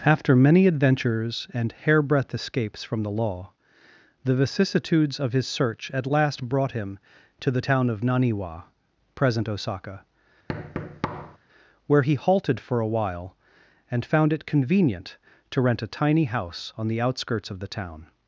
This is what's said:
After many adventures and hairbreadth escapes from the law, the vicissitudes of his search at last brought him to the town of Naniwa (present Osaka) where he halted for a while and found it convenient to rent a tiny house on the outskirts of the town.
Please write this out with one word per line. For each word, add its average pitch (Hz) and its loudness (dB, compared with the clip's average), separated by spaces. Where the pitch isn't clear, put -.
After 151 4
many 151 8
adventures 131 0
and 117 -4
hairbreadth 147 0
escapes - -6
from 110 -4
the 104 -4
law, 104 -4
the 127 2
vicissitudes 151 0
of 127 -4
his 131 0
search - -4
at 131 -4
last 143 0
brought 135 -2
him 101 -8
to 139 0
the 123 0
town 127 2
of 107 -2
Naniwa 110 0
(present 113 0
Osaka) 98 -8
where 143 4
he 147 2
halted 160 0
for 120 -2
a 113 -2
while 92 -4
and 120 -2
found 156 2
it 151 -4
convenient 135 2
to - 0
rent 123 2
a 110 -10
tiny 151 2
house 104 -6
on 110 -4
the 113 -2
outskirts 123 -4
of 98 -10
the 95 -8
town. 82 -10